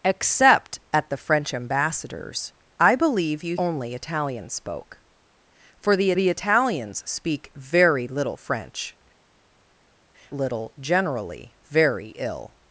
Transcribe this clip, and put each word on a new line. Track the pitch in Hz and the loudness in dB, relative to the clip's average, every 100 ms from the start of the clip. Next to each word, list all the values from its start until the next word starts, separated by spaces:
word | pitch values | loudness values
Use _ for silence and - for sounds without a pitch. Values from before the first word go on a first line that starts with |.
Except | 190 190 - - 262 - - - _ | 0 0 -2 4 6 6 2 -16 _
at | 156 - | -2 0
the | 139 | -8
French | - 151 147 | 0 0 0
Ambassador's, | 127 123 135 156 - - 82 - - - _ _ - | -8 -2 0 0 -2 -8 -12 -10 -10 -12 _ _ 4
I | 180 | 4
believe | 254 320 220 160 151 | 6 2 2 0 -2
you | 170 175 | -4 -2
only | 175 156 120 | -2 -2 -6
Italian | 123 - 160 143 120 87 | -8 -6 -4 -4 -6 -8
spoke; | - - 78 - - _ _ _ _ _ _ - _ | -10 -8 -8 -10 -20 _ _ _ _ _ _ -20 _
for | - 190 | 0 2
the | 196 | 4
the | 180 185 | 4 2
Italians | 170 208 220 254 160 107 - - | 0 2 2 2 -2 -6 -10 -10
speak | - 170 147 - 139 | -6 -4 -4 -6 -20
very | 131 170 175 139 120 | 0 6 6 4 -2
little | 131 135 82 | -2 -4 -4
French, | - 120 76 - - _ _ _ _ _ _ _ _ _ _ _ _ _ - | -4 -4 -4 -12 -12 _ _ _ _ _ _ _ _ _ _ _ _ _ -12
little | 139 135 117 110 - | -6 -4 -4 -8 -12
generally | 135 175 185 135 92 71 - _ | -2 0 0 -4 -8 -12 -16 _
very | _ 147 156 104 107 | _ 2 2 0 -8
ill. | - 127 76 - _ _ | -8 -8 -6 -12 _ _